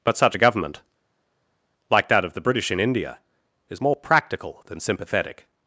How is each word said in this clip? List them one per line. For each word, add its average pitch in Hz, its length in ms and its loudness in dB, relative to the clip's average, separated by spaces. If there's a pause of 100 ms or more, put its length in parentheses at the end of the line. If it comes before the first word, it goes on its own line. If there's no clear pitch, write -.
But - 140 0
such 123 180 2
a - 40 -8
government, 107 440 0 (1080)
like 107 200 4
that 104 140 4
of 87 100 -8
the 92 80 -10
British 123 300 -2
in 92 80 -2
India, 101 400 -2 (500)
is 90 140 -10
more 139 140 0
practical - 680 -2
than 82 140 -14
sympathetic. 87 680 -4 (180)